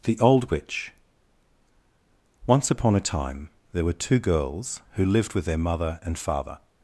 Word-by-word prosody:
The 115 - 0
Old 125 +1 +6
Witch - - -4 1.5
Once 125 +1 +5
upon 110 -3 +3
a - - +5
time 70 -6 -5 0.2
there 85 -1 -2
were 85 - +1
two 85 +9 +2
girls 90 -10 -2
who 95 - +1
lived 110 +3 +2
with 95 - -1
their 80 -1 -2
mother 85 -1 -2
and 85 -2 -5
father. - - -5
90 Hz, 160 wpm, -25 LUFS, 80-115 Hz, 1.5 s, Old